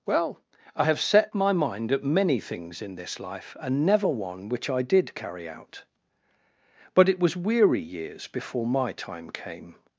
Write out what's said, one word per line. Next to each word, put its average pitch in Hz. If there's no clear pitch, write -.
"Well, 285
I 143
have 156
set -
my 196
mind 113
at 135
many 156
things 85
in 98
this 87
life, 95
and 139
never 196
one 98
which 117
I 131
did 151
carry 87
out. -
But 185
it 185
was 175
weary 185
years 82
before -
my 123
time 85
came. 85